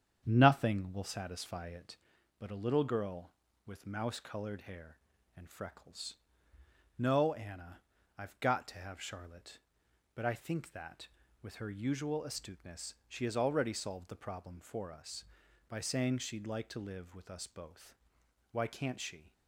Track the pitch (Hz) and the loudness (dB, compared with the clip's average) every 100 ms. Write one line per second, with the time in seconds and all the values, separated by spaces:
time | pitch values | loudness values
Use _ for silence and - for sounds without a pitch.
0 | _ _ 120 117 139 139 113 101 92 95 | _ _ 6 12 12 12 2 2 -2 -6
1 | 92 - 90 90 - 90 85 85 - - | -6 -6 -6 -8 -6 -6 -6 -10 -14 -20
2 | _ _ _ _ 101 101 113 143 139 117 | _ _ _ _ -8 -2 2 4 4 2
3 | 101 90 87 _ _ _ - 95 98 101 | 0 -4 -12 _ _ _ -14 -12 -8 -2
4 | 113 - - 107 104 101 95 87 80 78 | -2 -4 -8 -6 -4 -6 -10 -14 -14 -20
5 | _ _ _ - 87 - 98 - - - | _ _ _ -18 -18 -10 -10 -10 -18 -10
6 | - - _ _ _ - - _ _ - | -10 -12 _ _ _ -20 -20 _ _ 0
7 | 127 135 156 147 104 95 87 90 _ _ | 4 6 4 2 -8 -10 -12 -18 _ _
8 | _ - 101 - 127 123 - 98 90 90 | _ -12 -12 2 4 4 0 -10 -10 -8
9 | - 92 85 85 - - _ _ _ _ | -10 -10 -12 -16 -18 -20 _ _ _ _
10 | _ - 117 113 - 165 - 92 82 - | _ 0 0 0 -2 -4 -4 -10 -10 -12
11 | - - _ _ 104 - 110 101 120 139 | -18 -20 _ _ -14 -8 -6 -2 0 0
12 | 147 151 151 - - 95 90 85 - - | 0 -2 -2 -6 -8 -12 -14 -10 -12 -12
13 | _ - 120 117 127 151 117 104 104 92 | _ -2 2 4 4 4 2 0 -4 -6
14 | 90 101 - 92 92 90 - 113 92 78 | -10 -10 -8 -8 -10 -14 -8 -6 -6 -10
15 | - - - - - - _ 110 - 131 | -12 -12 -12 -20 -20 -20 _ -6 -2 2
16 | 127 127 - 110 107 110 113 117 101 95 | 2 2 -2 -6 -4 -4 -4 -6 -6 -8
17 | 87 92 - 90 - - 80 - - - | -10 -14 -14 -12 -12 -10 -14 -16 -20 -20
18 | _ _ _ _ _ 117 113 - 135 127 | _ _ _ _ _ 0 0 0 -4 -2
19 | - 82 78 _ | -8 -8 -20 _